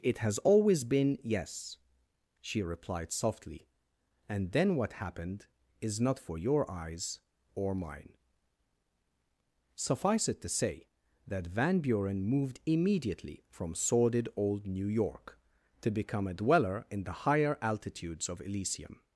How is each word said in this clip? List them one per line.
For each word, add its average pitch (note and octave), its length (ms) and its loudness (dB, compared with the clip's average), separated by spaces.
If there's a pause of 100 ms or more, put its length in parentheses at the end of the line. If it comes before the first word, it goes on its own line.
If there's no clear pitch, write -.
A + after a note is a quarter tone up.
"It B2 160 0
has G#2+ 180 0
always G3+ 460 6
been C#3 380 4
yes," - 560 -4 (640)
she - 220 -4
replied E2+ 500 -6
softly, - 560 -4 (600)
and G2 240 -2
then F3+ 240 4
what A2+ 180 0
happened F#2 520 -8 (360)
is G#2+ 180 -2
not B2+ 200 2
for E2 180 -8
your C3+ 320 0
eyes E2+ 500 -8 (340)
or G2 200 -2
mine. D#2+ 400 -6 (1600)
Suffice G3 520 0
it A2+ 140 -4
to G#2 60 -8
say F#2 400 -2 (380)
that F#2+ 220 -4
Van C#3+ 320 2
Buren G2 440 2
moved C3 420 0
immediately D#3+ 840 0
from E2 240 -6
sordid A#2+ 600 4
old G2+ 300 0
New F#2+ 220 -2
York G#2 520 -2 (420)
to A#2 80 2
become G2+ 380 -2
a F#2 60 -4
dweller G#2+ 580 2
in G2+ 140 -4
the F2+ 80 -8
higher D3 500 2
altitudes G2 680 -4
of F#2 120 -8
Elysium. G2 600 -6 (140)